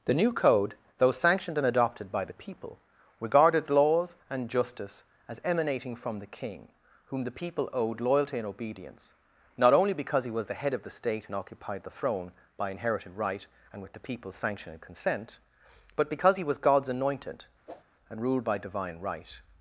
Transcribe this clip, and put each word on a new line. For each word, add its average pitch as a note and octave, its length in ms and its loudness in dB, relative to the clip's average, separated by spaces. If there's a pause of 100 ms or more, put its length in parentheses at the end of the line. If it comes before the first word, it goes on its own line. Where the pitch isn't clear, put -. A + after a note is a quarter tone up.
The C3 100 4
new A3 180 4
code, G#2+ 440 4 (200)
though B2+ 140 6
sanctioned E3+ 480 2
and C3+ 80 2
adopted A#2 440 2
by G2 140 -2
the - 80 -14
people, - 460 -14 (400)
regarded D3+ 500 6
laws D3+ 460 4 (160)
and B2+ 180 -4
justice A#2+ 540 -2 (240)
as A#2 160 -10
emanating D3 520 -2
from A2+ 220 -6
the G2+ 100 -10
king, F#2+ 420 -10 (360)
whom C3 180 -6
the A#2+ 140 -8
people E3+ 340 -4
owed A#2 300 -2
loyalty C#3 380 2
and A2 80 -4
obedience, G2 680 -10 (440)
not B2 180 8
only F#3+ 180 4
because C#3 320 0
he B2 60 -4
was A2 160 -2
the G2 100 -6
head C#3 160 0
of A2+ 80 -4
the - 140 -12
state A2 320 -2
and G2+ 80 -6
occupied G2 480 -6
the - 120 -12
throne F#2+ 360 -2 (260)
by G2 140 -2
inherited G2+ 400 -2
right G2 340 -4 (260)
and G#2 120 -12
with F#2+ 100 -16
the G#2 60 -16
people's G2 360 -10
sanction G#2 380 -6
and E2 80 -16
consent, A2+ 560 -4 (580)
but D3 140 0
because F3+ 260 -2
he F#3+ 80 -6
was C#3+ 140 -2
God's C#3 320 2
anointed, C3 560 -6 (640)
and A2 100 -10
ruled B2+ 220 0
by A2 160 0
divine F#2+ 400 -6
right. E2+ 440 -8 (180)